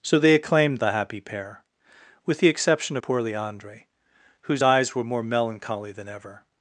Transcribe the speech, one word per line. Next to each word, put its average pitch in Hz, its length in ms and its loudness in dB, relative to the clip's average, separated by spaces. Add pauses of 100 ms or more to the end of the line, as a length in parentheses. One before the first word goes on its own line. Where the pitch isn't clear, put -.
So - 160 2
they 156 180 6
acclaimed 151 440 2
the 107 120 2
happy 104 300 -4
pair, 101 420 -12 (640)
with 156 140 -2
the 180 80 6
exception 156 540 2
poor 123 200 -2
Leandre, 107 640 -8 (560)
whose 139 220 0
eyes 131 320 4
were 123 100 -2
more 120 200 -4
melancholy 113 680 -4
than 101 160 -14
ever. 101 360 -16 (160)